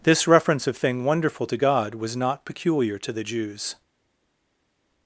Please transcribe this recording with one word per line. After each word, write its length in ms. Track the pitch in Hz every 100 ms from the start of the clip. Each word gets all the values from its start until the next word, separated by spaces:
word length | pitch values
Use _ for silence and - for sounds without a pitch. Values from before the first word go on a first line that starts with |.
This 240 | - 160 -
reference 380 | 165 - 143
of 100 | -
thing 300 | 120 139 123
wonderful 400 | 127 165 156 -
to 120 | 113 120
God 380 | 139 135 104
was 220 | 110 110 123
not 300 | 127 143 -
peculiar 520 | - 175 151 113 101
to 120 | -
the 100 | 110
Jews. 540 | 104 117 104 104 - - _ _ _ _ _ _ _ _ _ _ _ _